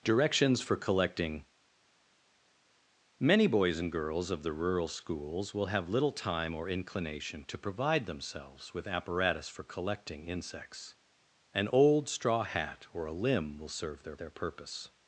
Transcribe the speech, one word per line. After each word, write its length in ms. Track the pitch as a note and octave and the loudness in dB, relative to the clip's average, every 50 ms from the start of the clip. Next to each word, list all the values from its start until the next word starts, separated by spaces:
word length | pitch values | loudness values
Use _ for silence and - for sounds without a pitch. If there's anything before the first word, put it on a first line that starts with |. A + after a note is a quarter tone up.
| _ | _
Directions 580 | A2 A2+ A#2+ D3 D#3 - - C#3 C3+ B2+ A2+ | 4 4 4 4 4 4 4 6 6 6 2
for 140 | - - G2+ | 2 0 -2
Collecting 680 | - - - F#2+ F#2+ F#2 F2+ - - E2+ D#2+ D#2 D2+ - _ _ _ _ _ _ _ _ _ _ _ _ _ _ _ _ _ _ _ _ _ _ _ _ _ _ _ _ _ _ _ _ _ _ _ | 0 2 2 4 4 4 2 0 -2 -2 -2 -2 -6 -10 _ _ _ _ _ _ _ _ _ _ _ _ _ _ _ _ _ _ _ _ _ _ _ _ _ _ _ _ _ _ _ _ _ _ _
Many 260 | B2+ C#3+ F#3 G#3+ G#3+ | 4 6 6 6 6
boys 320 | F3+ A#2 G#2 F#2 F2 E2 | 6 6 6 6 4 4
and 140 | D#2+ F2 E2+ | 2 -2 -2
girls 400 | D#2 E2 D#2 D#2 D#2 F2 F2+ F2 | -2 -2 -2 0 -2 -2 -2 -2
of 100 | F2+ D#2 | -4 -2
the 100 | D#2 E2 | -2 -4
rural 360 | D2+ D#2 E2+ F2+ F#2 F2+ E2+ | -2 0 0 2 2 2 0
schools 680 | D#2 - - - - E2+ D2 D2 D2 E2 F#2 G2+ - - | -2 -4 -10 -6 -6 -6 -6 -4 -6 -4 -4 -6 -4 -2
will 140 | G#2 G2+ | -2 -2
have 240 | F#2 G#2 G2+ E2+ E2+ | 0 0 -2 -2 0
little 200 | G2+ B2+ D3 C#3+ | 0 2 2 0
time 440 | - - - G#2 E2+ E2 E2 D#2+ E2 | -2 -2 -4 -2 0 0 -2 -2 -2
or 120 | D#2+ E2 | -4 -4
inclination 760 | F#2+ F2+ F#2 F2+ - - G2+ E2+ D#2 D2+ D2 - - - D2+ C#2+ | -2 -2 -4 -4 -4 -6 -4 -4 -4 -6 -6 -8 -8 -10 -10 -10
to 140 | - - | -10 -12
provide 500 | - - G#2 F#2+ G#2 C3 D3+ D#3+ D#3 A#2 | -8 -8 -8 -4 -2 0 0 0 0 -2
themselves 680 | - D#2 C#2 - - - D2+ C#2 C2+ C2+ - - - - | -4 -8 -8 -8 -10 -10 -12 -12 -12 -18 -18 -18 -10 -10
with 140 | F2 E2+ | -8 -6
apparatus 600 | G#2 F#2 F2 - - F2 F2+ F#2 F2+ E2 D#2 D2 | -4 -4 -4 -2 -2 0 2 4 2 2 0 -4
for 140 | - - - | -10 -12 -12
collecting 640 | D2+ - - - F2+ G2 G#2 - _ - D#2 D2 D#2+ | -14 -10 -8 -4 -2 -2 -4 -4 _ -10 -10 -8 -6
insects. 680 | E2+ F2 F2 D#2 - - D#2 - - - - - - - _ _ _ _ _ _ _ _ _ _ _ - | -6 -6 -6 -6 -8 -12 -14 -14 -14 -16 -16 -16 -16 -20 _ _ _ _ _ _ _ _ _ _ _ -2
An 140 | G2+ G2+ | -2 0
old 420 | G#2 - C3 C#3+ D3 D3 D3+ C#3+ - | 4 6 8 8 8 8 4 2 -2
straw 320 | - - - A#2+ A#2 A#2 | -8 -2 2 2 2 2
hat 460 | G#2+ - - E2 D#2 C#2+ C#2+ - - - - | 0 0 -2 -2 -2 -2 -8 -14 -18 -10 -8
or 100 | E2+ D#2+ | -6 -4
a 80 | D#2 D#2+ | -4 -4
limb 460 | F2+ G#2 C3 C3+ G2 D#2 D2+ D2 D2 | -2 0 2 2 2 0 -4 -8 -10
will 100 | D#2 D2+ | -10 -10
serve 320 | - - - D#2 D2 C#2 | -8 -6 -6 -6 -8 -8
their 160 | - D#2+ D2+ | -12 -12 -10
their 160 | - E2+ D#2+ | -10 -12 -12
purpose. 600 | _ - - E2 - - D2 - - - - - _ _ _ | _ -6 -6 -6 -6 -8 -14 -12 -12 -12 -14 -16 _ _ _